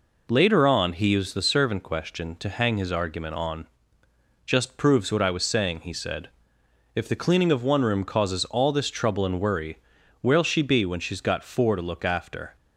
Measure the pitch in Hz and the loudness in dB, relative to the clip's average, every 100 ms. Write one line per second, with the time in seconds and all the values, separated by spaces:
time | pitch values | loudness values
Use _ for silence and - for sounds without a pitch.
0 | _ _ - 120 202 202 139 123 90 85 | _ _ 0 4 6 6 6 4 2 0
1 | 104 101 92 98 - 143 135 98 - 80 | 2 2 0 -2 0 2 0 -2 -4 -6
2 | - - 82 82 101 - 120 107 92 85 | -6 -8 -8 -6 -8 -2 0 0 -2 -2
3 | 85 82 80 82 82 80 80 _ _ _ | -4 -6 -8 -6 -6 -6 -12 _ _ _
4 | _ _ _ _ - 131 120 - 147 131 | _ _ _ _ -2 -2 -2 0 4 4
5 | 95 107 95 90 - 113 95 82 87 82 | 2 0 0 0 -2 0 0 -4 -8 -8
6 | 85 78 82 _ _ _ _ _ _ - | -8 -8 -10 _ _ _ _ _ _ -8
7 | - 110 - 180 175 135 123 143 120 98 | -4 -2 2 2 4 2 2 2 2 0
8 | 92 110 101 92 - 117 139 143 139 - | 0 0 0 -2 -2 0 0 0 -4 -2
9 | 117 98 95 90 104 90 78 - _ _ | -2 0 -2 0 0 -2 -6 -12 _ _
10 | _ _ 120 156 160 - 135 131 95 87 | _ _ 2 2 2 -2 2 2 2 -2
11 | - 98 - 92 - - 117 95 85 82 | -6 -4 -2 -2 -4 0 0 0 -4 -4
12 | 90 87 - 85 80 _ _ | -2 -2 -6 -14 -14 _ _